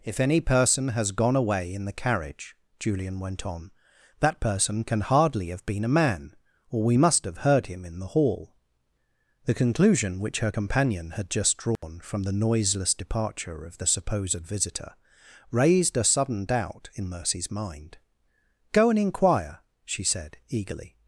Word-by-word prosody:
"If 110 Hz, -, -8 dB
any 145 Hz, +6 st, +3 dB
person 130 Hz, 0 st, +4 dB
has 115 Hz, -4 st, -1 dB
gone 115 Hz, +6 st, +1 dB
away 100 Hz, -8 st, -1 dB
in 100 Hz, 0 st, -7 dB
the 100 Hz, -, -7 dB
carriage," -, -, -4 dB, 0.2 s
Julian 95 Hz, -3 st, -4 dB
went 95 Hz, -2 st, -8 dB
on, 85 Hz, -4 st, -10 dB, 0.5 s
"that 150 Hz, +1 st, +2 dB
person 105 Hz, 0 st, 0 dB
can 115 Hz, -1 st, -2 dB
hardly 130 Hz, -, +2 dB
have 90 Hz, +2 st, -11 dB
been 105 Hz, 0 st, -4 dB
a 125 Hz, +6 st, +1 dB
man, 100 Hz, -, +1 dB, 0.3 s
or 115 Hz, -, -2 dB
we 120 Hz, +1 st, +4 dB
must 145 Hz, -1 st, +5 dB
have 95 Hz, -2 st, -9 dB
heard 140 Hz, -1 st, +3 dB
him 90 Hz, 0 st, -12 dB
in 85 Hz, +1 st, -13 dB
the 95 Hz, 0 st, -11 dB
hall." 155 Hz, -3 st, 0 dB, 0.9 s
The -, -, -1 dB
conclusion 120 Hz, -, +3 dB
which 110 Hz, -, -3 dB
her 110 Hz, -3 st, -2 dB
companion 100 Hz, -5 st, -1 dB
had 100 Hz, -3 st, -8 dB
just 105 Hz, -2 st, +3 dB
drawn 85 Hz, -8 st, -6 dB
from 100 Hz, +2 st, -6 dB
the 100 Hz, +2 st, -2 dB
noiseless 100 Hz, -5 st, +2 dB
departure 100 Hz, -6 st, -7 dB
of 85 Hz, +2 st, -17 dB
the 95 Hz, -, -9 dB
supposed 95 Hz, -1 st, 0 dB
visitor 100 Hz, +2 st, -4 dB, 0.6 s
raised 165 Hz, +7 st, +4 dB
a 120 Hz, -, +1 dB
sudden 120 Hz, -2 st, +3 dB
doubt 120 Hz, +1 st, -4 dB
in 95 Hz, -2 st, -8 dB
Mercy's 90 Hz, +1 st, -3 dB
mind. 90 Hz, -7 st, -10 dB, 0.7 s
"Go 220 Hz, +2 st, +6 dB
and 220 Hz, -, +3 dB
inquire!" 175 Hz, -, +1 dB, 0.3 s
she -, -, -5 dB
said, 75 Hz, +1 st, -1 dB
eagerly. 105 Hz, -, -8 dB
105 Hz, 165 wpm, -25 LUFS, 95-125 Hz, 0.9 s, Go